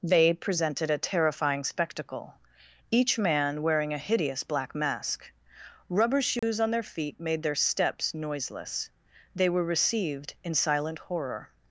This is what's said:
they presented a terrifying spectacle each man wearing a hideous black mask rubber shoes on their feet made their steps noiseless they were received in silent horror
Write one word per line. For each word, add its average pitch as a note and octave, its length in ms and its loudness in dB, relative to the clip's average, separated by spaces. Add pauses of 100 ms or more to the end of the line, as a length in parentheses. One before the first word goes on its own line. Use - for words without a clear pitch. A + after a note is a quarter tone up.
they E3 300 6
presented E3 560 0
a D3+ 80 4
terrifying D3 640 0
spectacle - 720 -6 (560)
each B3 300 2
man D3+ 420 2
wearing D3+ 320 2
a D3 80 -4
hideous D#3 420 0
black C#3 300 -2
mask C#3 580 -2 (580)
rubber A#3 340 4
shoes A3+ 360 -2
on A3 120 2
their A3+ 100 0
feet D3+ 380 -6
made D#3+ 240 -2
their D3+ 100 0
steps - 640 0
noiseless D3 760 -6 (460)
they F3+ 140 2
were F3 140 2
received E3 680 -2 (100)
in E3 120 -4
silent D#3 420 0
horror C3+ 540 -6 (180)